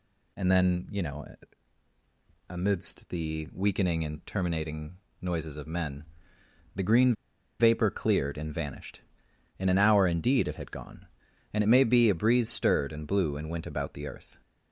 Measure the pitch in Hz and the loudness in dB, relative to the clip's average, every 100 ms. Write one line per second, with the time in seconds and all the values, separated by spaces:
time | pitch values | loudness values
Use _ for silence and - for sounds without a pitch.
0 | _ _ _ - 92 92 92 90 - 98 | _ _ _ -2 2 4 4 0 -4 -4
1 | 80 71 - - - _ _ _ _ _ | -4 -6 -10 -16 -20 _ _ _ _ _
2 | _ _ _ _ _ 87 98 92 - - | _ _ _ _ _ -2 0 0 -2 -8
3 | - 85 80 78 78 73 101 98 92 82 | -6 -4 -2 -4 -6 -2 0 2 0 0
4 | 78 76 - 104 90 82 76 78 78 87 | -2 -6 -6 -2 -2 -2 -4 -6 -10 -12
5 | _ _ 90 85 76 73 71 87 78 69 | _ _ -2 -2 -2 -8 -4 -2 -2 -6
6 | - - - _ _ _ _ - 95 117 | -12 -20 -20 _ _ _ _ -6 2 4
7 | 127 117 _ _ _ _ 117 113 107 - | 4 0 _ _ _ _ 2 4 0 0
8 | 110 95 71 71 78 76 73 - - - | 0 2 0 -4 -4 -4 -6 -8 -16 -20
9 | _ _ _ _ _ _ 95 92 104 104 | _ _ _ _ _ _ 2 4 4 4
10 | 92 85 98 135 78 76 73 71 50 52 | 4 2 2 0 0 -4 -8 -10 -10 -16
11 | - _ _ _ _ 107 104 123 127 123 | -18 _ _ _ _ -2 4 4 4 4
12 | 117 85 107 123 113 - 110 87 71 76 | 4 4 2 2 2 0 2 2 0 -6
13 | 76 98 80 71 78 82 80 71 71 - | -2 0 0 -2 -4 -6 -4 -6 -6 -6
14 | 71 - - - _ _ _ | -8 -10 -18 -20 _ _ _